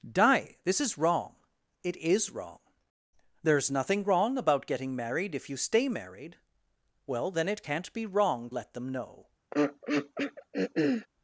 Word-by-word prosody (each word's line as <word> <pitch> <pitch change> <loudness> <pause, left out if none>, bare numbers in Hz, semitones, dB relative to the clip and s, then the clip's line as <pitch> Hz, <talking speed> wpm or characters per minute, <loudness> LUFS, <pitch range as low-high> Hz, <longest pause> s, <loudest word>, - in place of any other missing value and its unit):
"Di! - - +5
This 190 +9 +2
is 265 - 0
wrong 165 +2 +1 0.5
it 180 0 -3
is 185 +6 +3
wrong." - - -11 0.8
"There's 145 -4 +4
nothing 165 +10 +1
wrong 200 +6 +3
about 150 - +2
getting 130 0 -3
married 125 - -2
if 140 - -6
you 135 - -6
stay 225 - +3
married." 240 - -8 0.7
"Well, 185 - -2
then 165 +1 0
it 210 0 -3
can't 155 +4 -4
be 225 -1 -4
wrong 190 - +1
let 125 - -8
them 125 +2 -7
know." 130 -2 -9
170 Hz, 140 wpm, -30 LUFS, 135-205 Hz, 0.8 s, Di